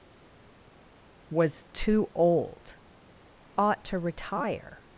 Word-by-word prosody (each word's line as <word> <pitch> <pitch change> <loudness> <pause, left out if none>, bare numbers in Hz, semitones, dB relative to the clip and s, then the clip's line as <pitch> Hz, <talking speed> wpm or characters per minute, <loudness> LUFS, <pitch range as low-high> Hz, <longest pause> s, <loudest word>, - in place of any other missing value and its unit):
was 160 -2 +1
too 215 -1 +2
old. 170 -1 +2 0.8
Ought 205 +1 +3
to 190 - -2
retire. 170 -3 -5
175 Hz, 70 wpm, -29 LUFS, 165-205 Hz, 0.8 s, Ought